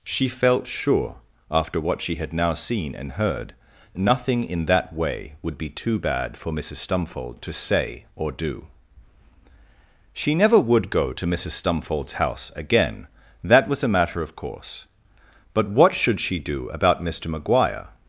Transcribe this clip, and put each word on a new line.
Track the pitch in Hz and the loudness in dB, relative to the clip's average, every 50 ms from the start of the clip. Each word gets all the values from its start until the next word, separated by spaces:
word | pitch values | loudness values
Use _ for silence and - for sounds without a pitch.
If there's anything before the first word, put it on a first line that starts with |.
| _ | _
She | - - - 131 | -6 -2 -2 -2
felt | 123 - - - 127 127 - - | -2 0 2 4 4 4 2 -2
sure, | - - - - 143 127 85 64 57 58 - _ _ _ _ _ _ | -6 -10 -4 0 2 2 2 0 -4 -8 -16 _ _ _ _ _ _
after | 76 80 80 - - 85 | 0 0 0 0 -4 -2
what | 76 85 82 - | 0 0 -2 -2
she | - - 85 | -2 -6 -4
had | 76 78 71 80 | -4 -4 -4 -2
now | 82 85 85 80 | 0 0 0 0
seen | 80 - - 123 110 82 71 62 | -2 -2 -2 -2 -2 -4 -6 -6
and | - 69 71 65 | -8 -10 -10 -4
heard, | - 107 98 71 57 57 - - _ _ _ _ - - - _ | -2 0 0 0 -4 -8 -12 -16 _ _ _ _ -20 -20 -14 _
nothing | 87 98 104 123 131 - - 123 120 117 | -2 2 2 2 2 0 -2 0 0 -2
in | 82 87 85 80 | -2 -4 -4 0
that | 78 90 90 - - 82 | 2 2 2 2 -2 -4
way | 80 80 73 62 53 50 - 71 - - | -2 -2 -2 -2 -6 -8 -14 -16 -8 -8
would | 82 73 | -8 -6
be | 69 78 73 | -6 -8 -10
too | - - - 117 113 98 | -8 -6 -2 -2 -2 0
bad | 78 76 67 64 62 58 57 | 0 -2 -2 -2 -4 -6 -8
for | - - 82 | -8 -6 -4
Missus | 80 76 71 - 71 - | -4 -4 -4 -6 -6 -8
Stumfold | - - 95 92 85 - - 69 64 62 58 - | -4 -2 -2 -2 -2 -4 -6 -8 -8 -8 -10 -10
to | - 82 - | -8 -4 -2
say | - - - 104 87 67 57 60 60 - _ _ | -2 0 2 2 2 0 -2 -6 -12 -16 _ _
or | - 78 76 | -4 -4 -4
do. | 67 - 80 78 62 50 - - - - _ _ _ - - - _ - - - _ - _ - - - - - _ _ _ _ _ _ _ _ _ | -2 -2 -4 -4 -4 -6 -12 -18 -20 -20 _ _ _ -20 -20 -20 _ -20 -20 -20 _ -20 _ -20 -20 -20 -20 -20 _ _ _ _ _ _ _ _ _
She | - - 151 151 | -2 0 0 4
never | 165 202 220 233 208 | 4 6 6 6 6
would | 135 110 120 113 - - | 6 6 4 4 4 2
go | - 85 71 64 64 | 2 2 2 2 -2
to | - 92 | -2 -2
Missus | 87 87 80 - - - | 0 0 0 -2 -2 -4
Stumfold's | - - 90 85 78 71 - 82 73 67 - - | 0 0 0 0 0 -2 -2 -4 -4 -2 -6 -2
house | - 82 65 58 - - - - | 0 0 0 0 -4 -8 -8 -8
again; | 78 80 - 113 113 87 62 53 50 50 - _ _ - - - _ - | -12 -2 2 4 4 4 2 -2 -10 -16 -18 _ _ -20 -20 -18 _ 2
that | 87 117 135 131 | 6 6 6 6
was | 147 139 - 143 | 4 -2 0 2
a | 120 | 2
matter | 101 90 87 85 - 87 80 | 4 4 2 2 0 -4 -6
of | 78 - | -6 -8
course; | - - 65 50 - - - - - - _ _ _ _ _ _ _ _ _ _ - _ _ _ | -10 -8 -8 -8 -10 -14 -14 -14 -16 -18 _ _ _ _ _ _ _ _ _ _ -20 _ _ _
but | 107 104 98 | -2 -2 2
what | 104 120 165 190 - | 6 6 6 6 6
should | - - - 104 92 | 2 0 0 0 0
she | - - 95 80 | -2 -4 -4 -4
do | 69 76 73 67 64 - | -2 -4 -4 -4 -4 -8
about | 76 76 95 90 85 - 87 | -4 2 4 4 4 4 0
Mister | 85 78 - - 85 | -4 -4 -4 -4 -4
Maguire? | 80 78 73 104 117 127 113 - - 101 - - - _ _ | -6 -4 0 2 2 4 4 2 -2 -8 -12 -16 -20 _ _